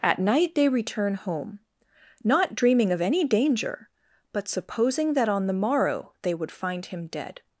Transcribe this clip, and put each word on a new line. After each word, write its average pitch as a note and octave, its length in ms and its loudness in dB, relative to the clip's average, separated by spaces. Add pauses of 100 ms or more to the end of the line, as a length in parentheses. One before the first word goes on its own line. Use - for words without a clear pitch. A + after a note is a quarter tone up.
At F3+ 180 0
night B3+ 360 2
they C#4+ 120 4
return A3 480 0
home, F3+ 440 -8 (640)
not C#4+ 320 2
dreaming B3 360 4
of E3+ 100 0
any C4+ 240 2
danger, B3+ 640 0 (440)
but G3+ 140 -4
supposing C4 680 -2
that B3 160 2
on G3 180 0
the F#3+ 60 0
morrow F#3+ 600 -2 (100)
they F3+ 100 0
would E3 180 -6
find F3+ 340 -6
him E3+ 220 -10
dead. - 340 -10 (180)